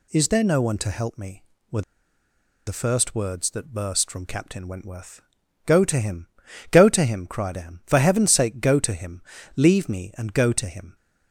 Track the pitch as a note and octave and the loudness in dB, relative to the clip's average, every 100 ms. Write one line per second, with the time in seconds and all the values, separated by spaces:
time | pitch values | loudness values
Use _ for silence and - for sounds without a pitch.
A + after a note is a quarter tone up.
0 | _ D#3+ D3 A3 A3 C#3+ A#2 G#2+ G#2+ - | _ 0 2 2 2 2 0 -2 -4 -4
1 | A#2 - F#2+ G2 _ _ _ A2+ F#2+ _ | -6 -6 -14 -14 _ _ _ -6 -6 _
2 | _ _ _ _ _ _ - - A#2 B2 | _ _ _ _ _ _ -12 -6 -2 -2
3 | - A2+ G2 F#2 - A2 - G#2+ G2+ F#2+ | -2 -4 -6 -6 -6 -8 -10 -8 -4 -4
4 | - F#2+ F#2 G2+ - - F#2 F#2+ F#2+ F2+ | -4 -8 -8 -10 -10 -14 -12 -12 -14 -16
5 | - - _ _ _ _ - E3 G3 C#3 | -18 -20 _ _ _ _ 2 4 4 -2
6 | G#2+ E2+ - _ - - - E3 G#3 - | -4 -8 -14 _ -20 -20 6 8 8 6
7 | C3 G#2 F2 - G2 F2+ E2+ F2 - C#3+ | -2 -2 -8 -8 -6 -8 -12 -18 0 2
8 | D3 G3 G#3+ - A#2+ B2 C3+ C#3 - E2+ | 4 2 2 2 0 0 2 2 0 -10
9 | F2+ F2 - - - - D3+ G3 - F#2+ | -12 -16 -20 -20 -12 4 4 4 0 -8
10 | F2+ - A2 C3+ A#2+ A#2+ F#2+ F2+ F2 _ | -8 -10 -4 0 2 0 -6 -12 -18 _
11 | _ _ _ | _ _ _